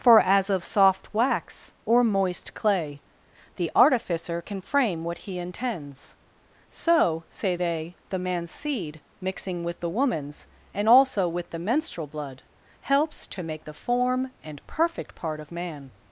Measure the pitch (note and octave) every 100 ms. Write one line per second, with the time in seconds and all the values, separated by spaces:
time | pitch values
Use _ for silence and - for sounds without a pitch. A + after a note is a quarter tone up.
0 | B3 A3+ F#3 G3 F#3 F#3+ - G#3+ G3 F#3
1 | - G#3 C4 F#3 - - - _ - A#3+
2 | A#3 G3+ F#3 F3+ - - A3 F#3+ D3+ C#3+
3 | _ _ _ - - - E3+ - C#4 B3
4 | - E3 - E3+ - G3 - C#4+ A#3+ E3
5 | E3 E3+ - F3+ F3 - B3+ F#3+ C#3+ C3+
6 | - - _ _ _ _ _ - - E4+
7 | F#3+ D#3+ - - G3+ F3 F3 E3 E3 -
8 | _ F#3 F3+ F3+ E3+ - D4 C4+ D#3 D3+
9 | _ _ F#3 - - F3 E3+ E3+ E3+ F#3+
10 | C4+ E3 C#3+ - - _ _ F#3 G#3+ B3+
11 | C4 - F3 E3+ E3+ E3 F3+ C#4+ - -
12 | D3 D3+ C#3+ C3 _ _ _ _ - C#4
13 | D#4 - - - D#3+ D#3 - D3+ - B3
14 | B3 B3+ C4 _ D#3+ D3 - - E4 -
15 | D3+ - E3 D#3 D3+ E3+ F3+ D3 C#3 -
16 | _